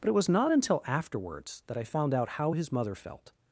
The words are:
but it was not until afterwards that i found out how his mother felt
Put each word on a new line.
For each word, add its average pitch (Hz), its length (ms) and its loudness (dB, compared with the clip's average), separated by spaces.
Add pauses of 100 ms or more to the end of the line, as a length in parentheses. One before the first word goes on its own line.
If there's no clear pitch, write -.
but 208 80 2
it 220 40 2
was 202 160 2
not 233 240 4
until 247 360 4
afterwards 95 800 -6
that 117 100 -6
i 117 60 -4
found 147 300 0
out 123 160 2
how 151 240 -2
his 165 200 -4
mother 110 240 -2
felt - 380 -16 (180)